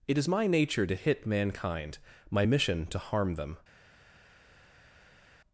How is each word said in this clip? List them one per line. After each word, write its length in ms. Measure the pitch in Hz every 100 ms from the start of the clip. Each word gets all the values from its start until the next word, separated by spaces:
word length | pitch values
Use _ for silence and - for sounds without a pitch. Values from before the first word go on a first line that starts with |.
| -
It 100 | 143
is 120 | 143
my 200 | 190 214
nature 400 | 170 151 - 92
to 80 |
hit 320 | 95 156 139
mankind, 720 | 110 104 101 95 95 82 76 - - - -
my 160 | 101
mission 420 | 104 143 - 85 80
to 120 | 95
harm 360 | - 107 98
them. 240 | 80 71 - - - - - - - - - - - - - - - - - - - _